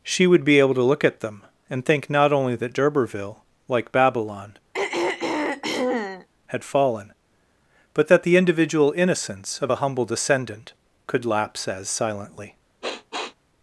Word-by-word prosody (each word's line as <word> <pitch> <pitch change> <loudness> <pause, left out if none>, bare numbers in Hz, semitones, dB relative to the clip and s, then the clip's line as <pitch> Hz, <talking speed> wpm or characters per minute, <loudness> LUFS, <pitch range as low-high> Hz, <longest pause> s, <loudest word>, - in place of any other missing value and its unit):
She 185 - +3
would 175 -1 +6
be 145 -1 +7
able 135 -1 +5
to 125 -1 0
look 140 +5 +2
at - - +2
them, 105 -2 -10 0.3
and 130 -3 -6
think 150 -4 +1
not 145 0 +4
only 130 -4 +1
that 120 +1 -7
d'Urberville, 110 -7 -2 0.2
like 120 -3 -2
Babylon, 110 -6 0 1.9
had - - -8
fallen, 115 -7 -1 0.8
but 150 - +1
that 175 -1 +7
the 175 0 +5
individual 160 -5 +3
innocence 145 - -2
of 140 -3 -1
a 125 - +2
humble 135 -3 -2
descendant 115 -2 -2 0.3
could 120 - -3
lapse 105 -2 -3
as 95 +2 -7
silently. 105 -2 -6
130 Hz, 135 wpm, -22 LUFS, 110-145 Hz, 1.9 s, be